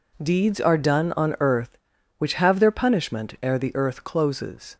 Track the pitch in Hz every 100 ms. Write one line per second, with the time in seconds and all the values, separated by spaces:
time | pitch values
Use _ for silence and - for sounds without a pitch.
0 | _ _ 156 180 214 202 165 160 143 147
1 | 170 - 156 - 139 120 117 _ _ _
2 | _ _ 151 - 180 190 214 208 247 208
3 | - 113 110 - 131 131 135 139 135 131
4 | - 165 147 135 107 - -